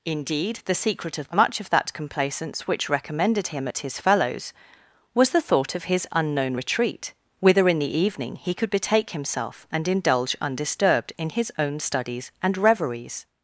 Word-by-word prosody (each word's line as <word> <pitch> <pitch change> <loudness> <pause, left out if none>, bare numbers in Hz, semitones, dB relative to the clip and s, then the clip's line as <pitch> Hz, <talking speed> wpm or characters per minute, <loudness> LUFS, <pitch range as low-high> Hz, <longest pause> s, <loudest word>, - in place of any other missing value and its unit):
Indeed, 160 +7 -3
the 185 - +1
secret 180 -6 -2
of 150 +3 -9
much 210 - +4
of 205 - -10
that - - +3
complaisance 145 0 -4
which - - -1
recommended 160 +8 0
him 135 -4 -5
at 125 - -3
his 135 -3 -6
fellows, 200 +2 +2 0.6
was 255 +1 +5
the 340 - +4
thought 135 - +1
of 180 -2 -6
his 185 0 0
unknown 145 -5 0
retreat, 200 - -2 0.3
whither 190 -1 +7
in 165 -3 +3
the 145 +1 -2
evening 195 +5 -1
he 180 - -4
could 225 +4 -2
betake 215 +2 +1
himself 145 -4 -5
and 160 +1 -2
indulge 130 -10 +2
undisturbed 150 +6 +1
in 160 -2 -4
his 235 +5 -3
own 150 -1 -1
studies 125 -3 -4
and 185 0 +1
reveries. 190 - +1
165 Hz, 170 wpm, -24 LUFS, 145-195 Hz, 0.6 s, whither